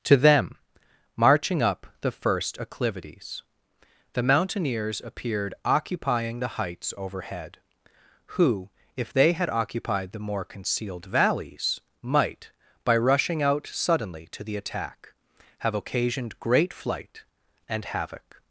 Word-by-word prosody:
To 140 - +9
them, 150 +2 +6 0.6
marching - - +5
up - - +1
the - - 0
first - - -1
acclivities, - - -5 0.7
the 125 - 0
mountaineers 135 - +2
appeared 105 -5 -4
occupying 120 -8 0
the 125 -1 -4
heights 85 -1 -3
overhead; 95 -1 -8 0.7
who, 115 - +2 0.3
if 120 -3 -4
they 145 +6 +7
had 175 0 -1
occupied 115 -4 -2
the 110 - -9
more 105 -2 -4
concealed 95 -1 -4
valleys, 95 - +1 0.2
might, - - 0 0.3
by 115 -1 +5
rushing 140 +6 +3
out 140 +1 +2
suddenly 95 - 0
to - - -10
the 105 0 -5
attack, 100 - -7 0.5
have 115 -2 0
occasioned 120 +2 -2
great 155 +10 +3
flight 440 - -7 0.5
and - - -3
havoc. - - -6
115 Hz, 120 wpm, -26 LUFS, 105-140 Hz, 0.7 s, To